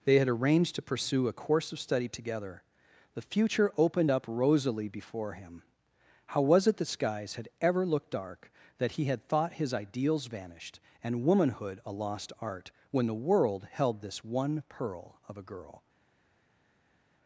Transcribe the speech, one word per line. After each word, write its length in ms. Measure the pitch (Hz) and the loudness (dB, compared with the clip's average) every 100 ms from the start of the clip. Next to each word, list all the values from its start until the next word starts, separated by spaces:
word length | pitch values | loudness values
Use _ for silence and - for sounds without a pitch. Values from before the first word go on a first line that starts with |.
They 140 | - 135 | 6 6
had 80 | 131 | 6
arranged 480 | 117 135 160 175 | 2 4 4 4
to 60 | - | -2
pursue 460 | - 123 - 135 123 | -6 -6 0 0 0
a 60 | |
course 380 | - - 156 - | -2 0 0 0
of 80 | 156 | -12
study 280 | - 131 120 | -2 -2 -2
together. 560 | - 117 113 98 87 _ _ _ _ _ | -6 -6 -6 -8 -12 _ _ _ _ _
The 80 | - | -12
future 500 | - 202 220 - 208 - | -4 0 2 2 2 4
opened 340 | 165 180 160 | 2 4 4
up 160 | 131 - | 2 -2
rosily 600 | 117 135 151 135 110 107 | 0 4 4 2 -4 -6
before 460 | 101 - 113 107 | -10 -10 -8 -8
him. 300 | 92 90 85 _ _ _ _ _ _ - | -10 -14 -18 _ _ _ _ _ _ -4
How 140 | 147 | 0
was 260 | 139 180 196 | 6 6 6
it 100 | 214 | 0
the 80 | |
skies 500 | 160 - 120 107 104 | -6 -4 -4 -4 -8
had 140 | - 110 _ | -10 -12 _
ever 260 | 165 180 | 0 2
looked 260 | 185 147 _ | 0 -2 _
dark, 400 | 110 95 90 - _ - _ | -6 -6 -14 -20 _ -20 _
that 160 | 120 | -4
he 120 | - | 0
had 220 | 143 120 _ | -2 -2 _
thought 260 | 151 165 | 0 0
his 200 | - 143 | -4 -4
ideals 540 | 120 101 123 139 156 123 | -4 -6 -2 0 0 -4
vanished, 520 | 110 92 82 - - _ _ | -12 -12 -14 -18 -18 _ _
and 220 | 117 120 | -4 0
womanhood 560 | 135 202 147 107 104 95 | 4 6 4 2 -8 -10
a 60 | - | -10
lost 400 | 101 104 104 - - | -6 -4 -6 -10 -10
art 320 | 113 92 - _ _ | -8 -8 -14 _ _
when 160 | 135 117 | -2 0
the 80 | |
world 520 | 110 139 202 123 98 98 | -2 2 2 2 0 -8
held 300 | - 131 107 | -2 0 0
this 220 | 101 - | -8 -12
one 400 | 110 123 139 151 - | -4 -2 0 -4 -6
pearl 500 | - 123 87 - _ - | -8 -6 -6 -14 _ -16
of 100 | 101 | -16
a 60 | |
girl? 400 | 98 98 80 - _ _ _ _ _ _ _ _ _ _ _ _ _ _ | -12 -14 -14 -20 _ _ _ _ _ _ _ _ _ _ _ _ _ _